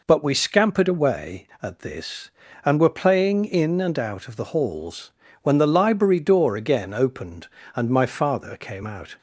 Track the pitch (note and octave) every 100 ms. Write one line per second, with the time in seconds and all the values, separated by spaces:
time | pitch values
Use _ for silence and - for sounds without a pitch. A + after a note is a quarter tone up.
0 | - D#3 D3 C3+ - G3+ G#3+ G3 F#3 F3+
1 | C#3+ D#2+ D2+ F#2+ _ _ G2 E2+ - D#2
2 | - - - _ - - C#3+ D3 D#3+ -
3 | F#3 F#3+ G3 G3+ G#3 F3+ D#3 F3 F#3 D3
4 | A2 F#2+ - A2+ A2 E3 A#2+ D#2 E2 -
5 | - _ _ _ C#3+ C#3+ D3+ E3+ G#3+ G#3+
6 | G3+ F3+ D3+ F#3+ C#3+ G#2 A2 C3 F#2+ G#2+
7 | C3 - F2+ E2+ - - - - A#2 C3
8 | B2+ - D3 B2 - F#2+ - G2 G#2+ G2+
9 | D2 -